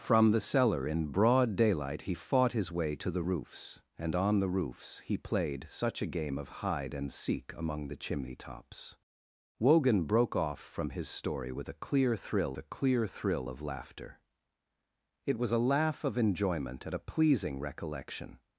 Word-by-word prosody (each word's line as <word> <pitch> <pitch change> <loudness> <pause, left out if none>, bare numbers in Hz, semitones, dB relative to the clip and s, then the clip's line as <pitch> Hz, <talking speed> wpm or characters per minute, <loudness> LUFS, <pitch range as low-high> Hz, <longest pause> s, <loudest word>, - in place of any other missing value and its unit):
From 110 -2 +6
the 110 0 +3
cellar 115 - +3
in 80 +1 0
broad 115 - +4
daylight 75 -10 +2
he 90 - -3
fought 125 +8 +2
his 105 -7 -1
way 80 -3 -1
to 90 - -3
the 90 0 -1
roofs, 85 -2 -4 0.2
and 80 +1 -2
on 100 +3 +3
the 95 - +1
roofs 90 -9 -4
he - - -1
played 70 -2 -2
such - - -2
a - - 0
game 75 -5 -3
of 70 -2 -9
hide - - -2
and 70 -1 -4
seek - - -3
among 75 -3 -4
the 75 - -7
chimney 65 -3 -5
tops" - - -12 0.6
Wogan 130 - +6
broke 115 +7 +3
off 75 -2 -1
from - - -5
his - - -4
story 65 -2 -3
with 65 - -7
a - - -11
clear 130 -4 +2
thrill 65 -9 -2
a 65 - -11
clear 125 -4 +2
thrill 65 -8 -2
of 65 +3 -9
laughter; 70 -3 -9 1.1
it - - +1
was 120 -1 0
a 115 0 +4
laugh 145 +5 +2
of 115 - -1
enjoyment 90 - 0
at - - -5
a - - -5
pleasing 140 - +2
recollection. 75 0 -7
90 Hz, 180 wpm, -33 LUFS, 70-115 Hz, 1.1 s, From